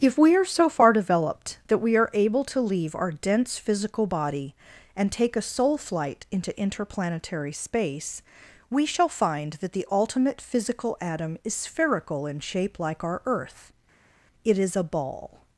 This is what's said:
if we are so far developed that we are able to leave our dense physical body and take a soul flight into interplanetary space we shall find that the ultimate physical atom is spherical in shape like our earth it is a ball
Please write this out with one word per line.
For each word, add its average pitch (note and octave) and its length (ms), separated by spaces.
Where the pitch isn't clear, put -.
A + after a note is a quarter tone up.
if C4 160
we D#4+ 180
are F#4 100
so E4+ 220
far A#3 260
developed F3 720
that G#3+ 100
we A3 180
are A3+ 200
able G#3+ 300
to - 140
leave F#3+ 360
our F#3 160
dense G3+ 480
physical G#3 480
body D3 500
and G3+ 160
take A#3 240
a G#3+ 60
soul C#4 340
flight D#3 560
into - 260
interplanetary F3 960
space D#3+ 680
we C#4+ 160
shall E4+ 220
find D3+ 540
that F#3 120
the F#3 180
ultimate A#3+ 480
physical A#3 600
atom D#3+ 420
is A3 100
spherical E3+ 720
in D3 120
shape F#3+ 380
like D#3+ 260
our E3+ 220
earth - 480
it G#3+ 120
is F#3+ 200
a F#3 80
ball - 580